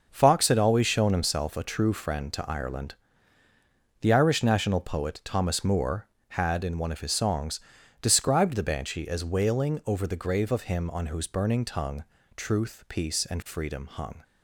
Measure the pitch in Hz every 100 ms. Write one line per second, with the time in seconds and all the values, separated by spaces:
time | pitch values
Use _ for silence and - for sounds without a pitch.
0 | _ - 135 - - 117 107 117 117 -
1 | 104 92 - 78 76 - - - 110 101
2 | - 73 71 - - 76 65 65 69 -
3 | _ _ _ _ _ _ _ _ _ _
4 | 110 117 160 147 117 107 - 92 - 82
5 | 73 - - 98 90 - 92 95 64 95
6 | - _ _ - 85 85 92 82 82 80
7 | 76 - 110 78 76 - - - - _
8 | 113 - - 143 190 110 78 73 67 87
9 | 80 85 85 95 104 120 143 151 - 98
10 | 98 85 90 95 107 123 - 87 85 85
11 | 80 82 - 92 104 120 120 - 69 69
12 | - _ _ - - 107 113 - _ -
13 | 80 - - 85 - - 76 71 69 -
14 | 78 - _ _